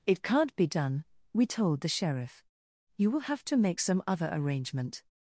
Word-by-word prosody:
"It 190 -3 +3
can't 285 +4 +3
be 180 -4 +4
done," 145 -1 -2 0.3
we 240 +3 +5
told 175 - 0
the - - -2
Sheriff. 140 -7 -2 0.5
"You 205 +1 +3
will 295 -1 -2
have 290 -2 -2
to 290 - +1
make 190 -7 +3
some 185 -1 +2
other 175 -4 0
arrangement." 135 -3 -3
175 Hz, 185 wpm, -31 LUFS, 145-215 Hz, 0.5 s, we